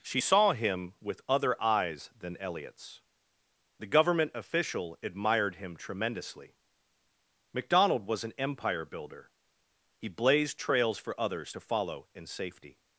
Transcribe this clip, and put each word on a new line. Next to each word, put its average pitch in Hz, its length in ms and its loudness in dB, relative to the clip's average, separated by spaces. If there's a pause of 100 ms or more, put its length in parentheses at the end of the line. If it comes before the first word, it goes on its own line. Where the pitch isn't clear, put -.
She - 180 -2
saw 202 320 6
him 95 480 0
with 101 280 -6
other 135 340 2
eyes 95 560 0
than 87 200 -8
Elliot's. 82 640 -10 (760)
The 110 80 -12
Government 156 480 4
official 107 680 -4
admired 104 540 0
him 87 200 -10
tremendously. 95 800 -8 (1000)
Macdonald 147 520 2
was 107 180 -2
an 113 140 -8
empire 113 480 -2
builder. 73 460 -12 (680)
He 110 100 -8
blazed 135 500 2
trails 117 400 2
for - 220 -8
others 92 340 -4
to - 120 -10
follow 87 520 -2
in 85 140 -14
safety. 87 520 -10 (200)